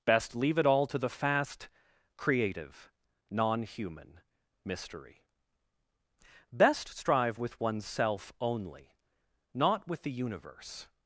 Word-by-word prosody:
Best 115 +1 +4
leave 140 +7 +1
it 165 - +4
all 140 0 +6
to 130 - -3
the 130 -2 -1
fast, 140 +1 -1 0.5
creative, 95 - -1 0.4
non 110 +2 +1
human 90 -9 -11 0.5
mystery. - - -10 1.3
Best - - +5
strive 120 -3 +1
with 120 0 -6
oneself 110 -2 -2
only, 95 - -5 0.6
not 195 - +2
with 170 -2 -6
the 145 - -4
universe. 125 - -8
120 Hz, 110 wpm, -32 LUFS, 105-135 Hz, 1.3 s, all